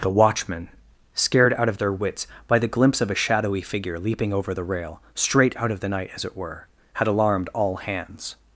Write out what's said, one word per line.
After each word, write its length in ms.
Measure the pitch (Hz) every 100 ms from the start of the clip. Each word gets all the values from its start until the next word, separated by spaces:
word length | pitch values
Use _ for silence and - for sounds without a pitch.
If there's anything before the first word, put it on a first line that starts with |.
The 80 | 95
watchmen, 600 | 98 110 104 - 85 85 - _ _ _
scared 400 | - - 131 123
out 160 | 123 120
of 80 | 101
their 160 | 101
wits 320 | 95 98 - - - -
by 100 | 117
the 100 | 110
glimpse 340 | 117 135 131
of 100 | 104
a 40 |
shadowy 460 | 98 - 110 107 98
figure 380 | - 104 95 85
leaping 340 | 101 110 107
over 200 | 98 98
the 80 | 92
rail, 360 | 87 90 82 76 _
straight 420 | - - 135 127 -
out 120 | 117
of 100 | 98
the 100 | 98
night 200 | 98 95
as 100 | -
it 100 | 98
were, 320 | - 85 76 - _ _
had 140 | - 107
alarmed 420 | 104 107 98 90
all 220 | 117 101 92
hands. 580 | - 95 - 90 - - _